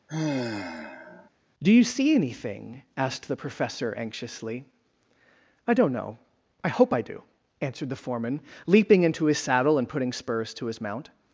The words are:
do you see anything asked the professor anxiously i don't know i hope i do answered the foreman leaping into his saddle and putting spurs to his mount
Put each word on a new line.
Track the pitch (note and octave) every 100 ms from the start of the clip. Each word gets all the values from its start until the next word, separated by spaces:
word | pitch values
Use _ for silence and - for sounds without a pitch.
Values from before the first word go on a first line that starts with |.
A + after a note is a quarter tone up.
| _ D#3 D#3 C3+ A#2+ G#2 F2+ D#2+ D2+ - - - - _ _ _
do | D#3+
you | A#3
see | A#3 - C#4
anything | D4+ C3+ G#2+ A#2+ G2+ G#2+ B2+ _ -
asked | C3 - -
the |
professor | C3+ C#3 - B2+ - A#2+ G#2+
anxiously | A2+ - A#2+ - A2 A#2+ C#3+ _ _ _ _ _ _ _ _ _ -
i |
don't | A#3 F3
know | A#2+ G2+ G#2+ _ _ _ _
i | E3
hope | B2+ B3+
i | C3
do | - G2+ _ _ _ _
answered | C#3 - C#3
the | B2+
foreman | - A#2+ A#2 D3 - - -
leaping | G3+ G#3 F#3+
into | E3+ D#3 D#3
his | D3
saddle | - B2+ C#3 D3+
and | B2
putting | C#3+ B2+
spurs | - - A2+ A2+
to | - A#2
his | A2+
mount | G#2+ A2 - _ _